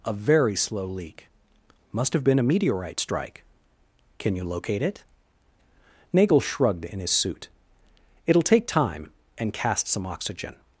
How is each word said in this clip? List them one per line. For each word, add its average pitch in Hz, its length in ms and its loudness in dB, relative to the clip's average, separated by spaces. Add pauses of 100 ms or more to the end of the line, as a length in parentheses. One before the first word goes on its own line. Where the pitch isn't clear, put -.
"A 113 80 -2
very 113 420 2
slow 98 300 -4
leak. 92 440 -10 (600)
Must 117 220 -2
have 147 100 0
been 135 160 6
a 131 40 2
meteorite 120 560 0
strike." - 440 -6 (720)
"Can 98 180 -2
you 90 80 -6
locate 90 380 -4
it?" 180 220 -4 (1080)
Nagel 180 280 6
shrugged 92 440 0
in 95 140 -8
his 87 120 -4
suit - 380 -2 (760)
"It'll 170 140 4
take 226 260 4
time 80 440 -2 (260)
and 107 160 -4
cast - 340 -2
some 95 180 -4
oxygen." - 500 -8 (240)